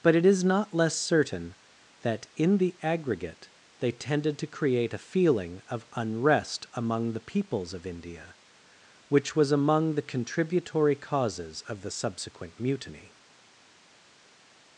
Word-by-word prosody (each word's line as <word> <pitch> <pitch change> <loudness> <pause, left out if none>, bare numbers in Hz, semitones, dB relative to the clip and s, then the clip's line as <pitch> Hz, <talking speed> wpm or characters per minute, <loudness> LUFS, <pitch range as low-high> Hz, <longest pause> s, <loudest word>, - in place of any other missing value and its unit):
But 165 -1 +7
it 170 +2 +5
is 195 -1 +7
not 190 +2 +2
less 165 -1 +3
certain 140 - +1 0.5
that 110 -3 -3
in 180 +6 +4
the 185 -2 +1
aggregate 160 -4 -3 0.3
they 120 - 0
tended 145 +5 -2
to 160 - -4
create 125 -6 0
a - - -6
feeling 100 - +1
of 120 -2 -7
unrest 120 +6 +1
among 115 -1 -2
the 115 - -5
peoples 155 - -4
of 95 -2 -11
India 85 -2 -12 0.7
which 140 +2 +3
was 150 -2 +4
among 155 +2 +4
the 145 - +1
contributory 155 +3 0
causes 95 - -3
of 115 -5 -9
the 100 0 -9
subsequent 85 -2 -7
Mutiny. 125 - -5
140 Hz, 135 wpm, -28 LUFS, 110-160 Hz, 0.7 s, But